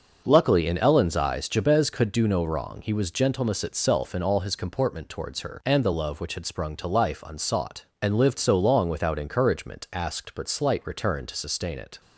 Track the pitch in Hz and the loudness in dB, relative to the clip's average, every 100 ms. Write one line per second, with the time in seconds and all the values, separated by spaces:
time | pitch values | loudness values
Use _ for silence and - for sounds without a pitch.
0 | _ _ - 151 165 92 80 87 127 156 | _ _ 6 6 6 2 4 2 4 6
1 | 90 82 71 67 - 113 104 151 147 - | 4 2 0 -2 -2 0 4 4 2 0
2 | 110 117 110 95 82 78 - - - 107 | 0 2 2 2 0 -2 -4 -8 -4 -2
3 | 92 - 131 127 117 98 - - - 87 | -2 0 0 0 -2 -2 -4 -2 2 2
4 | - 92 87 101 95 - 92 - 131 80 | 0 -2 0 0 0 -6 -6 -2 -2 -4
5 | 73 - 78 - 85 - - 143 104 82 | -10 -10 -8 -8 -10 -6 0 2 2 0
6 | 76 71 87 - 85 - 78 78 87 107 | -2 -4 -8 -8 -8 -6 -6 -6 0 2
7 | 95 82 - 76 - 113 - - _ _ | 2 -2 -10 -8 -4 -2 -4 -12 _ _
8 | 104 104 135 - - 95 101 131 85 78 | 0 4 2 2 2 4 6 4 2 0
9 | 82 76 73 - 127 85 - - - 90 | -2 -2 -2 0 2 0 -6 -14 -10 -6
10 | 82 - - - 78 - 143 113 - - | -6 -6 -12 -10 -8 -2 -2 -2 -4 -4
11 | 107 73 - - 76 - 90 67 50 - | -2 -2 -6 -10 -8 -6 -6 -6 -12 -18
12 | _ | _